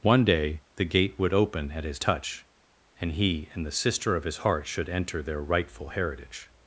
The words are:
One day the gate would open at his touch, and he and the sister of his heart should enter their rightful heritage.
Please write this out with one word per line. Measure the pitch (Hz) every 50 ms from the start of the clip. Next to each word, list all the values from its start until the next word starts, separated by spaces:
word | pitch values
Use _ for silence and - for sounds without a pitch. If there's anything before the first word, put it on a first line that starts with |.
One | - 104 120 131 120
day | 101 87 80 76 76 78 78 _ _ _
the | - 95
gate | 85 - 95 95 95 - -
would | 95 87 95
open | 98 104 104 - 82 73 71
at | 78 80 73
his | 78 73
touch, | - - - 90 71 - - - - - _ _ _ _ _ _ _ _ _ _ -
and | 87 85
he | 76 82 104 95 85 78 76 - -
and | 92 80
the | 76
sister | - - - 123 107 - - 113 95
of | 82 71
his | 82 76
heart | - - 110 87 76 73
should | - - - 80 76
enter | 87 92 90 - - 80
their | 73 80 76 73
rightful | 73 76 87 87 85 - - - 76
heritage. | 71 - 98 90 80 67 - 82 - - - - _ _ _ _